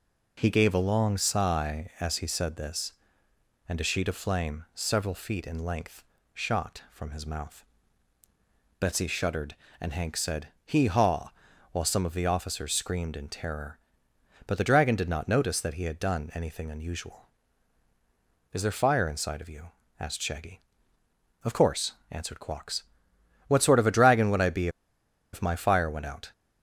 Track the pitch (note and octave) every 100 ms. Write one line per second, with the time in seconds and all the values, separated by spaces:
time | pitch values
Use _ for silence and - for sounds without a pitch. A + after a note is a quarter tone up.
0 | _ _ _ - A2 G#2+ G#2+ F#2 F#2+ A2
1 | G#2+ G2 - G#2 F#2+ E2 D2+ D2+ E2+ -
2 | E2+ - D#2+ - E2+ D#2+ D2+ - - _
3 | _ _ _ _ _ _ - E2+ E2 G2
4 | F#2 - - F#2 E2 D2+ - - - A2+
5 | G2 F2 - G2+ - E2 E2 E2+ D#2 -
6 | _ _ _ - - A2 D#2+ - - -
7 | D2+ D2+ D2+ D#2 D2 - _ _ _ _
8 | _ _ _ _ _ _ _ _ F#2+ -
9 | F2 - F2+ D#2+ D2 - - - F2 E2
10 | E2 - - D#2 - _ - D#3 B2 G2+
11 | G#2 D2+ - _ - - _ F2 E2 G2+
12 | F2 F2+ F2 F2+ F#2 - D2 - - F2+
13 | E2 D2 D2 - E2+ D2+ D2 - _ _
14 | _ _ _ _ - G2 G2+ C#3 C#3 G#2+
15 | E2+ D#2+ - A#2+ F2+ - E2+ D2+ E2+ D#2+
16 | G2 E2+ D2+ E2+ D#2+ - D#2+ D#2 E2 F2
17 | - - _ _ _ _ _ _ _ _
18 | _ _ _ _ _ G#2+ G#2 - C3 C#3+
19 | E2 D#2+ - D2+ D#2+ D2+ E2+ _ _ _
20 | D#2 - - D#2 D#2 F#2 _ _ _ _
21 | _ _ _ _ A#2 - B2 - - -
22 | _ D#2 - - - D2 - - _ _
23 | _ _ _ _ _ C#3 - B2 A2 G#2
24 | B2+ A#2 G#2 G2+ F#2 F2 F2 - _ _
25 | _ _ _ - F2+ E2+ - F#2 E2 D2+
26 | D2 C#2+ - _ _ _